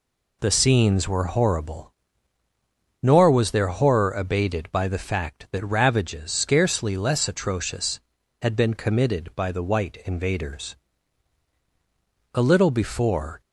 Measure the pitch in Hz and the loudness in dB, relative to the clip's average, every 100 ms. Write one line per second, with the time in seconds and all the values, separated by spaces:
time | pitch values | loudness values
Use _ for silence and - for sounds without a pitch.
0 | _ _ _ _ 107 - 131 127 110 95 | _ _ _ _ -2 2 4 4 4 2
1 | 92 92 92 117 113 82 78 76 - _ | 0 -2 -2 0 0 0 -4 -12 -16 _
2 | _ _ _ _ _ _ _ _ _ _ | _ _ _ _ _ _ _ _ _ _
3 | 123 160 180 127 110 107 92 87 143 120 | 4 6 6 4 2 0 0 2 2 4
4 | 98 101 95 101 101 87 80 92 95 92 | 2 -2 -2 0 0 -2 -4 -4 -2 -4
5 | - 101 82 _ - 95 101 107 131 113 | -4 -4 -4 _ -10 -8 -4 2 2 2
6 | 87 80 78 - - 143 175 - 113 95 | -4 -10 -8 -6 0 2 2 -2 -4 -4
7 | 110 147 - - - 92 - 92 - - | -2 -2 -4 -4 -6 -4 -6 -8 -8 -8
8 | _ _ _ _ 120 110 113 110 - 110 | _ _ _ _ -4 0 0 0 -2 0
9 | 131 90 82 - 92 90 87 107 90 - | 0 -2 -6 -6 -4 -4 -2 -2 -2 -8
10 | - 90 92 92 73 71 - - _ _ | -6 -4 -2 -4 -6 -10 -16 -16 _ _
11 | _ _ _ _ _ _ _ _ _ _ | _ _ _ _ _ _ _ _ _ _
12 | _ _ _ - 123 185 185 117 98 - | _ _ _ 0 4 4 4 2 -2 -2
13 | 120 87 71 - _ | 0 0 -4 -16 _